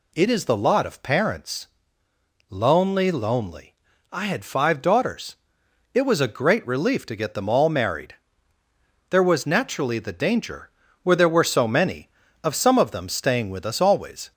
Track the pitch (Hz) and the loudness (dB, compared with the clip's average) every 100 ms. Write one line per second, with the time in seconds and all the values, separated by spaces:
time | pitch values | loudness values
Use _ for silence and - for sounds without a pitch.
0 | _ 151 208 226 - 107 127 202 - - | _ 0 0 2 0 2 2 2 0 -8
1 | - 151 208 85 - - - _ _ _ | -2 0 0 -4 -8 -12 -12 _ _ _
2 | _ _ _ _ _ 95 120 165 190 196 | _ _ _ _ _ -2 2 4 2 0
3 | 185 160 107 123 98 78 - _ _ _ | 0 0 -2 -2 -4 -12 -20 _ _ _
4 | _ 180 208 139 - 135 151 151 170 226 | _ -8 -6 -6 -6 -2 0 0 2 2
5 | 247 80 - - _ _ _ _ _ 240 | 0 -8 -14 -16 _ _ _ _ _ -2
6 | 269 180 131 - 135 226 120 127 196 277 | 0 0 0 0 2 2 0 -2 0 -2
7 | - 107 107 - 98 123 160 151 107 78 | -6 -6 -6 -4 0 2 4 2 -2 -4
8 | - - _ _ _ _ _ _ _ _ | -12 -20 _ _ _ _ _ _ _ _
9 | _ 185 180 156 143 180 262 - 131 113 | _ 2 4 2 2 -2 -2 -4 -4 -4
10 | 101 87 156 233 - 69 - _ _ _ | -6 -4 -2 -2 -4 -14 -16 _ _ _
11 | 175 175 170 165 151 151 117 127 170 98 | 0 4 4 4 2 2 2 2 0 -4
12 | - _ _ _ 160 - 254 254 165 98 | -16 _ _ _ -6 0 2 4 2 -2
13 | 92 - 139 123 104 95 107 - 185 185 | -8 -4 0 0 -2 -6 -6 0 2 2
14 | 78 - - | -2 -14 -18